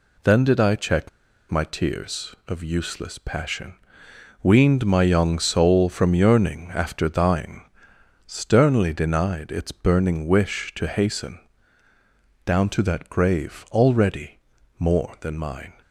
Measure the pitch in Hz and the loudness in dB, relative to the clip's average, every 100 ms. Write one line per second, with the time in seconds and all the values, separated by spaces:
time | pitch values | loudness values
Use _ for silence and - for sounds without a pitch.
0 | _ _ - 110 131 113 104 104 - 80 | _ _ 2 4 4 2 2 0 -2 -2
1 | - _ _ _ _ 80 80 - 80 - | -4 _ _ _ _ -4 -4 -4 -4 -4
2 | - - - - - 87 80 85 - - | -10 -12 -12 -20 -12 -10 -4 -4 -4 -12
3 | - - - 78 78 - - - _ - | -14 -12 -10 -10 -8 -12 -12 -20 _ -20
4 | - - - _ 92 113 139 135 107 92 | -20 -20 -20 _ 4 6 6 2 2 2
5 | 90 85 82 82 - - 85 92 90 - | 4 4 2 0 -2 2 4 4 2 0
6 | 90 87 101 117 87 76 85 90 82 - | 0 4 4 4 2 -6 -10 -8 -8 -4
7 | 80 82 90 85 - - _ _ - _ | -4 0 0 0 -6 -18 _ _ -20 _
8 | _ _ _ - - 110 147 127 87 80 | _ _ _ -16 2 4 4 2 0 -2
9 | 80 80 95 82 78 87 - - 95 90 | -2 0 -2 -4 -8 -10 -10 -4 0 2
10 | 92 82 78 98 95 - - - 80 - | 2 -2 2 2 2 -6 -10 -8 -6 -2
11 | 104 - 67 - _ _ _ _ _ _ | -2 -4 -12 -16 _ _ _ _ _ _
12 | _ _ _ _ - 90 101 - 98 82 | _ _ _ _ -2 0 0 0 -2 -2
13 | - - 90 87 - - - 110 131 120 | -4 0 2 0 -4 -14 -6 2 2 4
14 | 98 82 76 _ _ _ _ _ 85 87 | 0 -2 -14 _ _ _ _ _ 0 0
15 | - - 82 78 78 67 - _ _ | -2 -10 -10 -8 -8 -10 -16 _ _